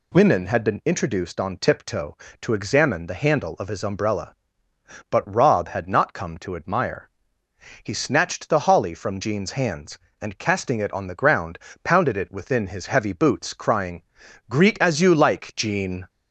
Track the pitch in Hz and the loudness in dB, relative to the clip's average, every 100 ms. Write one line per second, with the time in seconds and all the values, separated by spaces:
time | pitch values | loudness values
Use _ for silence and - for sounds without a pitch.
0 | _ 165 208 101 92 117 110 104 - 175 | _ 4 6 4 2 0 0 0 -4 -2
1 | 160 127 117 - 98 92 - - - 101 | -2 -2 -2 -4 -6 0 0 0 -2 -8
2 | 73 - - - - 107 101 139 156 87 | -8 -12 -20 -12 -4 -4 2 2 2 0
3 | 85 90 147 147 85 - 101 98 104 98 | -6 -2 0 0 -4 -8 -8 -6 -6 -2
4 | 104 95 - _ _ _ _ _ _ - | -2 -2 -6 _ _ _ _ _ _ -20
5 | _ 117 104 104 143 98 85 98 87 117 | _ -2 0 4 6 4 0 -6 0 0
6 | - - 87 82 - 87 87 107 104 - | 0 -6 -10 -8 -10 -10 -4 -4 -4 -8
7 | - _ _ _ _ _ - - - 110 | -16 _ _ _ _ _ -20 -14 -10 -8
8 | - 135 175 - - 156 185 190 95 82 | 0 0 0 -6 -2 0 4 2 2 -6
9 | 110 95 110 104 95 - 127 76 76 - | -8 -6 -4 -6 -6 -4 -4 -4 -12 -20
10 | _ _ 107 - - 180 - 117 101 98 | _ _ -10 -4 -2 -2 -2 -4 -2 -4
11 | 95 90 139 127 82 85 - - - 175 | -8 0 2 2 -2 -12 -20 -12 2 2
12 | 147 98 87 95 - 127 95 92 - 131 | 2 -2 -6 -8 -2 -2 -2 -8 -2 0
13 | 104 90 160 110 - - - 107 92 87 | 0 0 0 0 -6 -6 0 0 -2 -10
14 | _ _ - - _ 127 196 220 175 147 | _ _ -20 -20 _ 4 4 4 0 4
15 | 185 160 143 95 - - 110 101 95 92 | 4 6 4 2 -6 -6 -2 -2 -2 -6
16 | 92 _ _ | -10 _ _